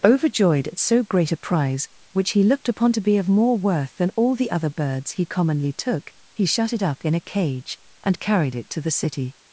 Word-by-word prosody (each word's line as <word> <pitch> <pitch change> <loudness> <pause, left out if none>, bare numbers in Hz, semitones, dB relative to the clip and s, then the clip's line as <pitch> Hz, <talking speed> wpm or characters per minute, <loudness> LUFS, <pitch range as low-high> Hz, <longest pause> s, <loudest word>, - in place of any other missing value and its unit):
Overjoyed 205 - +4
at 180 - -7
so 235 +2 +4
great 180 -7 +1
a 165 - 0
prize, 140 -5 -1 0.3
which 190 0 +1
he 205 - +4
looked 260 +7 +3
upon 235 0 +2
to 225 - -1
be 205 +1 +3
of 195 -1 -1
more 225 +5 +4
worth 180 - -1
than 180 0 0
all 240 +3 +3
the 255 -1 -1
other 165 -3 -1
birds 140 -3 -4
he 180 - -2
commonly 155 -5 -1
took, 160 - -4 0.2
he 205 - 0
shut 225 +6 +1
it 225 - -2
up 165 -6 -2
in 155 - +1
a 170 - +1
cage, 155 -8 -4 0.2
and 190 -2 0
carried 170 -12 +1
it 120 - -8
to - - -5
the 160 +1 -3
city. 135 -3 -2
180 Hz, 225 wpm, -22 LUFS, 150-215 Hz, 0.3 s, Overjoyed